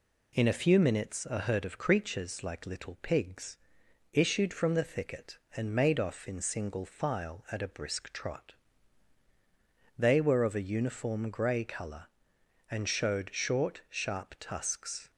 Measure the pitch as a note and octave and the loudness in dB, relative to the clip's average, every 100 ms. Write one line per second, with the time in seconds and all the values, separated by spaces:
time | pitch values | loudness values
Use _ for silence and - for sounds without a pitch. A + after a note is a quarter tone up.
0 | _ _ _ - A#2 - E3+ F#3+ D3+ G#2+ | _ _ _ 2 4 4 6 8 8 4
1 | G#2+ - - A2 - G#2+ F#2 - - G#3 | 0 -8 -4 -2 0 0 0 -4 4 4
2 | G#3 - F2+ - F#2 E2+ F#2+ F#2 - F2 | 4 -6 -6 -6 -6 -6 -8 -8 -10 -12
3 | - E3 F#2 F#2 - - _ - _ _ | 0 0 0 -10 -14 -16 _ -20 _ _
4 | _ D3 E3+ - G3 - E3 E3 D#3+ - | _ 2 2 2 0 0 2 2 0 -6
5 | - - - - _ - A2 A2 D3 D3 | -8 -10 -14 -20 _ -6 -2 4 4 4
6 | F#2 - - F#2 - A#2 G#2 F#2+ F#2 - | 0 -4 -10 -6 -4 -2 -4 -4 -8 -4
7 | D3+ A2 E2 F2 - G#2 F#2 - D2+ - | -2 -2 -4 -10 -10 -6 -6 -8 -8 -8
8 | - - F#2+ C#2+ - - _ _ _ _ | -8 -8 -8 -8 -16 -20 _ _ _ _
9 | _ _ _ _ _ _ _ _ _ - | _ _ _ _ _ _ _ _ _ 2
10 | A#2 D3 D3+ B2 A#2 G#2 F#2+ A2 B2 - | 4 6 6 4 4 0 0 0 0 -2
11 | A#2+ A2 A2+ G2+ A#2 A#2+ A2+ - E2+ D2 | -4 -2 -4 0 0 0 -4 -8 -10 -10
12 | - _ _ _ _ _ _ A2 G2+ - | -16 _ _ _ _ _ _ -4 -2 2
13 | A2+ G2+ F#2+ - - B2+ E3+ - _ - | 2 0 -2 -4 0 2 0 -4 _ -6
14 | - F#2+ - - - E2 - - - - | -4 -4 -8 -16 -8 -6 -4 -6 -8 -12
15 | - | -12